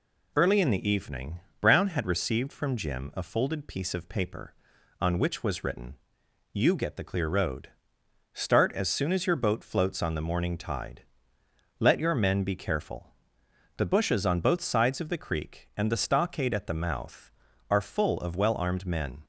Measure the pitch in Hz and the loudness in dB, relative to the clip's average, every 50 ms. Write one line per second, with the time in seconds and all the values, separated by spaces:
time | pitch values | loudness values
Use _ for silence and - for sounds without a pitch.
0 | _ _ _ _ _ _ _ 143 170 185 202 208 185 123 104 80 - 101 104 98 | _ _ _ _ _ _ _ 4 4 6 4 4 4 4 2 2 2 2 0 0
1 | - - 69 64 65 71 85 87 - _ _ _ - 107 127 165 202 196 160 147 | 0 -4 -8 -8 -6 -8 -10 -10 -12 _ _ _ 6 6 6 6 4 2 -2 -2
2 | 107 - 87 - - - 110 113 131 143 - - 151 139 127 107 92 78 65 64 | 0 0 -2 -2 0 -2 0 0 -2 -4 -6 -6 -4 -2 -2 -2 -2 -4 -4 -4
3 | 67 69 - - 85 - - 113 127 139 160 156 143 - - 95 90 - - 87 | -6 -6 -6 -8 -8 -4 -2 -2 0 0 -2 -6 -8 -8 -8 -6 -6 -4 -6 -6
4 | - - - 107 92 90 - 58 50 - _ _ _ _ _ _ _ _ _ _ | -8 -6 -4 -4 -4 -4 -6 -12 -12 -14 _ _ _ _ _ _ _ _ _ _
5 | 90 90 87 87 123 170 - - - 107 90 - - 69 - 55 60 62 65 _ | 0 2 2 2 0 0 -2 -2 -2 -4 -2 -2 -4 -6 -6 -6 -10 -12 -12 _
6 | _ _ _ _ _ _ _ _ _ _ _ 101 104 170 190 143 - 78 - - | _ _ _ _ _ _ _ _ _ _ _ 2 2 2 2 2 -2 -4 -4 -8
7 | 92 - - 92 82 78 87 98 95 73 65 73 - - _ _ _ _ _ _ | -10 -4 -2 -2 0 2 2 0 0 0 -2 -8 -12 -18 _ _ _ _ _ _
8 | _ _ _ _ _ _ _ - - - 120 127 170 - - - 98 - - - | _ _ _ _ _ _ _ -10 0 4 4 4 4 2 0 -4 -2 -2 -2 -2
9 | 139 156 185 185 - 196 170 131 117 107 107 - - - - - 92 98 92 - | 0 0 0 -2 0 -2 -2 2 2 0 0 0 -4 -2 0 2 2 2 0 -2
10 | 87 82 80 78 78 82 87 87 87 87 87 82 - - 73 62 55 57 57 - | -2 -2 -2 -2 -2 -2 -2 0 0 -2 -4 -4 -4 -6 -6 -6 -6 -10 -12 -18
11 | - _ _ _ _ _ _ _ _ _ _ _ _ _ _ _ 107 120 170 107 | -20 _ _ _ _ _ _ _ _ _ _ _ _ _ _ _ 4 4 4 4
12 | 117 170 165 123 101 95 98 98 95 98 95 - - - 82 76 - - 60 58 | 0 0 2 2 2 4 2 2 0 -2 -4 -6 -2 -2 -2 -2 -2 -6 -12 -12
13 | - - _ _ _ _ _ _ _ _ _ _ _ _ _ - 107 90 180 214 | -12 -20 _ _ _ _ _ _ _ _ _ _ _ _ _ -4 0 2 2 2
14 | 220 - 131 101 98 98 87 87 85 120 170 175 - - - 117 117 131 135 - | 2 2 0 2 2 2 2 4 2 2 0 2 -2 -2 0 2 2 2 0 -4
15 | 165 156 180 160 - - - 76 - - - - - _ _ - 104 110 113 113 | -6 -6 -6 -8 -4 -4 -4 -4 -4 -6 -14 -20 -20 _ _ -2 0 0 0 -2
16 | - - 139 139 170 175 - - 131 127 113 101 - - 82 80 85 85 71 58 | 0 0 2 2 2 0 -2 -4 -2 -2 -2 -4 -4 -4 -4 -2 -2 -2 -2 -4
17 | - - - - - - _ _ _ _ _ _ _ _ 104 101 98 - - - | -6 -10 -14 -20 -20 -20 _ _ _ _ _ _ _ _ 2 2 2 0 -2 0
18 | 214 160 90 - - 85 85 87 101 110 107 - 87 90 90 92 92 90 87 80 | 2 2 0 0 -2 -4 0 2 2 2 2 0 0 0 -2 -2 -2 -2 -2 -2
19 | 73 65 60 69 71 | -2 -4 -6 -10 -14